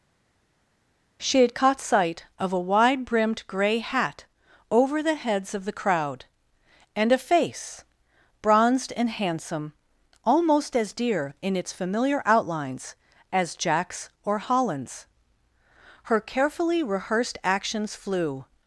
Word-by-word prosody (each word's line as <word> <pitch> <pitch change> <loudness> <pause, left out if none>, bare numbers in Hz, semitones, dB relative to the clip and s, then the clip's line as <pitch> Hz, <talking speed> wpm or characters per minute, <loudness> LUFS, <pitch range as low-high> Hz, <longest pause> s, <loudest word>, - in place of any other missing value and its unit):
She 265 -2 +5
had 240 -1 +4
caught 265 +1 +3
sight 180 -8 +1
of 190 -1 -2
a 180 -1 -2
wide 240 +6 +4
brimmed 225 -2 0
gray 200 +3 +1
hat 250 +2 -2 0.5
over 270 +7 +3
the 320 0 +1
heads 210 -7 -3
of 205 -3 -6
the 210 - -5
crowd, 155 - -1 0.7
and 215 +4 +2
a 260 - +7
face, 335 +7 -1 0.6
bronzed 230 +5 +4
and 235 +1 -1
handsome, 165 -7 -5 0.5
almost 295 -4 +3
as 220 -4 0
dear 220 -12 -2
in 190 0 -2
its 180 - -4
familiar 235 +10 -1
outlines 165 -11 0 0.4
as 185 -4 0
Jack's 170 +1 -2
or 210 0 0
Holland's. 220 - -2 1.0
Her 225 -2 +2
carefully 300 +8 0
rehearsed 220 +2 -2
actions 200 +3 -1
flew 160 - -4
215 Hz, 120 wpm, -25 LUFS, 185-250 Hz, 1.0 s, a